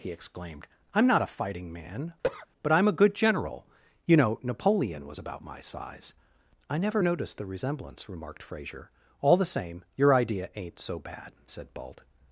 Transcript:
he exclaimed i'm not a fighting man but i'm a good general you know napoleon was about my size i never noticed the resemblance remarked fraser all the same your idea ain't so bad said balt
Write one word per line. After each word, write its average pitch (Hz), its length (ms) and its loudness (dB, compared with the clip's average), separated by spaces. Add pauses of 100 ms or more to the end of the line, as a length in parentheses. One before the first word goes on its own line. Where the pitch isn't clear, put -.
he 92 100 -6
exclaimed 85 560 -10 (260)
i'm 226 140 6
not 202 140 4
a - 140 -2
fighting 90 360 -4
man 101 420 -8 (480)
but 156 120 2
i'm 196 160 6
a 170 100 0
good 202 160 6
general 147 520 0 (380)
you 165 120 8
know 117 260 4
napoleon 120 640 0
was 73 120 -10
about - 260 -10
my 69 160 -12
size - 520 -10 (560)
i 147 80 -2
never 208 260 0
noticed 170 360 0
the 104 80 -6
resemblance 95 640 -6
remarked 80 340 -10
fraser 71 460 -12 (320)
all 147 160 8
the 190 80 2
same 90 400 -4 (100)
your 139 200 6
idea 104 400 0
ain't 90 240 -8
so 87 180 -6
bad - 360 -14 (120)
said - 300 -10
balt 65 280 -12 (300)